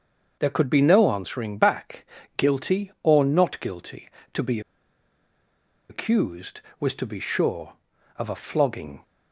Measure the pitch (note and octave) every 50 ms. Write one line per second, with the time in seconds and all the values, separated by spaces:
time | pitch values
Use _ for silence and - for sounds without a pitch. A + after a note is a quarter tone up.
0 | _ _ _ _ _ _ _ _ D3+ C#3+ - - C#3+ B2+ D3+ C#3+ C#3 D3+ F3+ A3+
1 | G#3+ C#3 G#2+ G2+ F#2+ - - B2+ A2+ G#2+ G#2 G#2 G3+ G#3 F#2 F2 - _ - -
2 | _ _ - - - _ _ - - C#3+ C#3 C3+ - - F#3 G3+ G3+ - _ _
3 | - E3 D3+ D3+ C#3 C#3 D3 F3 F3+ - - - - G#2+ F#2 F2 - - - -
4 | - - _ - - _ _ - C3 A#2 B2 G#2+ G#2 _ _ _ _ _ _ _
5 | _ _ _ _ _ _ _ _ _ _ _ _ _ _ _ _ _ _ - -
6 | - - A#3 A3+ C#3 F#2 E2+ F2 F2+ - _ - _ - - _ D3 C#3 - -
7 | C3 G#2+ G#2 F#2+ - - - - E3+ C3 F#2 E2+ D#2+ - - _ _ _ _ _
8 | _ _ _ - A#2 G#2+ G2 - - - - D3+ D3 B2+ - F#2 D#2 D2+ C#2+ C#2+
9 | _ _ _ _ _ _